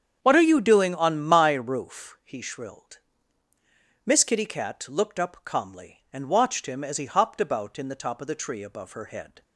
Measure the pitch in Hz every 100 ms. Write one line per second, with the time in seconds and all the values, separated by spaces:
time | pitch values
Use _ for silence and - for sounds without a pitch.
0 | _ _ 254 302 330 311 208 208 185 170
1 | 165 156 151 170 156 139 117 127 92 -
2 | - - _ 131 - - 110 101 _ -
3 | _ _ _ _ _ _ _ _ _ _
4 | - 294 - 220 208 160 104 - - 143
5 | 208 - 175 - - 135 95 92 87 _
6 | _ 135 135 196 247 - - 131 143 151
7 | 135 185 220 - 175 120 104 - 135 135
8 | 131 120 139 147 - 113 101 110 95 113
9 | 104 107 78 _ _